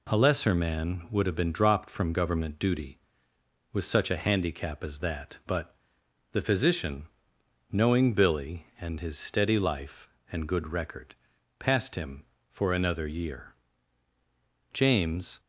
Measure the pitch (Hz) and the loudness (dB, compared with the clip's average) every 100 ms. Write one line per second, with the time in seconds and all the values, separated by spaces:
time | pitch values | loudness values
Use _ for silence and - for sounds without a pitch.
0 | - 107 135 139 110 87 82 80 82 87 | 0 4 4 4 2 2 0 -2 -2 -4
1 | - 104 95 82 85 80 107 104 - - | -2 0 0 0 -2 4 4 4 -2 -4
2 | 85 82 85 82 80 76 98 85 69 - | -2 0 0 0 -2 -2 -2 -2 -6 -14
3 | _ _ _ _ _ _ _ 104 - 113 | _ _ _ _ _ _ _ -6 0 0
4 | - 87 - 101 85 - 80 76 78 73 | 2 -2 2 2 0 -4 -8 -6 -8 -4
5 | 82 73 73 - - 90 80 _ _ _ | -4 -6 -10 -18 -4 -4 -4 _ _ _
6 | _ _ _ 107 90 98 143 - 80 69 | _ _ _ -4 0 2 2 0 -4 -8
7 | 76 _ _ _ _ _ _ 98 117 123 | -12 _ _ _ _ _ _ 2 4 6
8 | 131 101 92 78 71 85 - - 85 82 | 4 6 4 4 -4 -10 -12 -10 -8 -4
9 | 85 78 - - 101 110 90 71 71 - | -6 -6 -4 0 2 2 2 -2 -8 -16
10 | - _ _ 85 78 90 76 85 78 - | -20 _ _ -6 -2 -2 -2 -6 -6 -10
11 | - - _ _ _ _ - 131 - - | -18 -20 _ _ _ _ 0 0 -2 -6
12 | 71 71 _ _ _ - 98 90 90 82 | -8 -10 _ _ _ -2 0 2 0 0
13 | 76 80 82 65 - _ _ _ _ _ | -4 -4 -6 -8 -16 _ _ _ _ _
14 | _ _ _ _ _ _ _ - 135 117 | _ _ _ _ _ _ _ 0 4 4
15 | 82 85 87 - | 2 -2 -6 -12